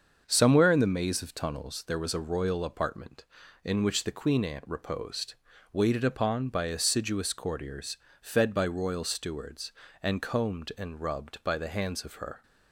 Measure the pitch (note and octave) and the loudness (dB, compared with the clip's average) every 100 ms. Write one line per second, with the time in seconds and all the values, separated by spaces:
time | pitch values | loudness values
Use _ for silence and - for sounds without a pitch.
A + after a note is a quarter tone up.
0 | _ _ - - B2 C#3+ F3+ D#3+ G#2+ F2+ | _ _ 0 6 8 10 8 6 4 2
1 | F2+ F#2 F2+ - E2 C#2+ - - - E2 | 0 -2 -6 -6 -4 -4 -8 -10 -4 -4
2 | E2 E2+ D#2+ F2 F#2 F2 E2+ - D2+ - | -2 -4 -2 0 0 0 -4 -2 -4 -4
3 | - - _ - - - - G#2 G#2 - | -16 -18 _ -20 -20 -12 0 2 2 2
4 | - - D3+ C#3 F2+ D2 - E2 - - | -4 -2 0 2 0 -6 -6 -8 -4 -6
5 | - - - - _ - _ F#2 G#2+ A#2 | -6 -8 -10 -12 _ -20 _ 2 4 4
6 | B2+ - A2 A2+ C3 F2+ E2+ E2 - A#2+ | 0 2 0 0 -2 -2 -2 0 2 2
7 | A2 G2+ F#2 - F#2 D#2 C#2 C#2 - - | 0 -2 -2 -4 -4 -4 -6 -10 -10 -12
8 | _ - - A2+ A2+ G2+ F#2 F2 F#2 F2+ | _ -20 0 4 4 2 0 0 -2 -2
9 | E2 - F2+ D2+ C#2+ D2+ - - - - | -4 -4 -4 -6 -8 -12 -14 -14 -20 -4
10 | F#2+ G2 - A#2+ A2+ F2 D#2+ - F2+ D#2 | -2 -2 0 0 0 -2 -8 -8 -8 -4
11 | E2 C#2+ D2 - - D#2+ D#2+ F#2 F#2+ F2 | -4 -4 -8 -6 -2 -2 -2 -2 -2 -4
12 | - - - - _ _ _ | -8 -10 -12 -12 _ _ _